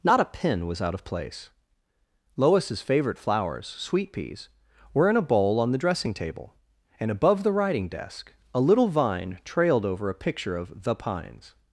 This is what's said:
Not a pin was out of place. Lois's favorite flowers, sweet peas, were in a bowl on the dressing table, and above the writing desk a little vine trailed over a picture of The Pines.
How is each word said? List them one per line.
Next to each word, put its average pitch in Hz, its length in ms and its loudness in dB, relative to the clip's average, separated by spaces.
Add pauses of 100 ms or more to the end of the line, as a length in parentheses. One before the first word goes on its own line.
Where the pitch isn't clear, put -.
Not 226 160 4
a 208 60 2
pin 92 420 -2
was 87 140 -4
out 87 120 -2
of 92 100 -8
place. - 460 -8 (840)
Lois's 143 460 2
favorite 131 380 0
flowers, 95 480 -2
sweet - 460 -4
peas, - 360 -10 (440)
were 165 160 4
in 226 80 4
a 226 40 4
bowl 107 380 4
on 117 120 2
the 131 60 2
dressing 170 360 0
table, - 420 -8 (460)
and 110 100 -2
above 190 320 2
the 208 100 0
writing 185 360 -2
desk - 440 -14 (220)
a 127 60 2
little 214 280 4
vine 95 560 -2
trailed 147 400 2
over 98 240 -2
a 95 60 -4
picture 101 420 -6
of 90 260 -10
The 117 120 -2
Pines. 78 600 -10 (180)